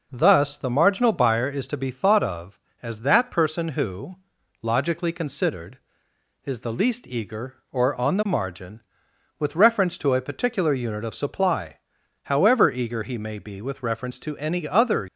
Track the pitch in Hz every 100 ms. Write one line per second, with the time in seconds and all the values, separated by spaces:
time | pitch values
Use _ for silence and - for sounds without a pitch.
0 | _ 123 175 165 143 - 131 127 175 190
1 | 240 165 120 113 131 139 - 135 131 -
2 | 190 214 117 85 90 _ _ _ 117 107
3 | 120 196 254 - 156 - 165 139 110 92
4 | 147 185 _ _ _ _ 110 120 147 160
5 | 175 165 151 - 175 95 85 - _ _
6 | _ _ _ _ - 123 120 120 240 -
7 | - 123 107 110 127 _ _ 127 127 123
8 | 127 190 214 135 95 87 92 110 _ _
9 | _ _ _ _ 147 160 220 220 180 -
10 | 143 131 127 143 247 202 165 135 117 107
11 | 113 - 143 - 190 131 80 - _ _
12 | _ _ - 143 196 247 170 123 117 117
13 | 107 120 107 107 101 98 120 135 117 110
14 | 127 - - 147 151 175 147 165 240 160
15 | 95